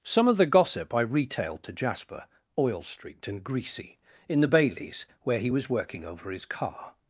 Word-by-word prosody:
Some 230 Hz, +1 st, +4 dB
of 245 Hz, -3 st, +6 dB
the 190 Hz, -3 st, +7 dB
gossip 180 Hz, -7 st, +4 dB
I 120 Hz, -, +4 dB
retailed 130 Hz, +4 st, -1 dB
to -, -, -12 dB
Jasper, -, -, -5 dB, 0.3 s
oil -, -, +1 dB
streaked -, -, -13 dB
and 100 Hz, -1 st, -8 dB
greasy, 130 Hz, 0 st, -6 dB, 0.3 s
in 155 Hz, -3 st, +2 dB
the 150 Hz, -, +6 dB
Baileys' 150 Hz, -4 st, +2 dB, 0.2 s
where 120 Hz, -2 st, +1 dB
he 125 Hz, -, -1 dB
was 130 Hz, +1 st, -1 dB
working 105 Hz, -8 st, -3 dB
over 85 Hz, +3 st, -11 dB
his 95 Hz, -1 st, -8 dB
car. -, -, -7 dB
130 Hz, 185 wpm, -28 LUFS, 115-150 Hz, 0.3 s, the